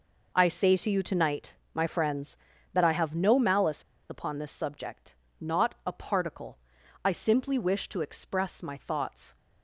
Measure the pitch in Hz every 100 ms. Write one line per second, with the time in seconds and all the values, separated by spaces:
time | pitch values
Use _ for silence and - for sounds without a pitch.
0 | _ _ _ - 180 - 190 185 214 196
1 | 185 180 156 147 - - _ - 165 -
2 | 151 143 139 - _ _ _ 185 170 160
3 | 160 160 190 269 220 196 180 151 - _
4 | - 160 160 147 151 - 147 147 107 113
5 | - _ _ _ 160 165 233 - - -
6 | - 190 165 - 123 - _ _ - -
7 | 196 - - 247 277 269 180 196 - 185
8 | 147 - - 190 190 - 160 139 - 156
9 | 131 - - _ _ _